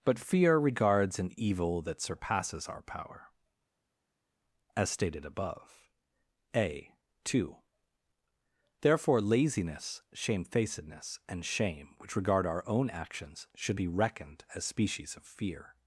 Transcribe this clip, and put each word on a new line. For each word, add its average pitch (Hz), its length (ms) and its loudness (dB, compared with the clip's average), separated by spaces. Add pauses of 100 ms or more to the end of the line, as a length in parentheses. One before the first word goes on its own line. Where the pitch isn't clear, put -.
But 240 140 4
fear 175 400 6
regards 104 600 4
an 92 180 -2
evil 87 460 0
that 82 180 -6
surpasses - 680 -4
our - 140 -10
power, - 500 -12 (1500)
as 101 120 2
stated 78 360 -4
above - 680 -10 (640)
(A. 78 380 0 (320)
Two). - 380 -2 (1160)
Therefore 147 400 4
laziness, 107 840 0 (100)
shamefacedness, 87 1120 -4
and 87 180 -8
shame, - 540 -4
which - 160 -14
regard 95 320 2
our 82 220 -4
own 117 220 2
actions, 80 680 -12
should 98 240 -2
be 95 100 0
reckoned 85 680 -2
as - 100 -8
species - 520 -2
of - 80 -20
fear. - 500 -10 (120)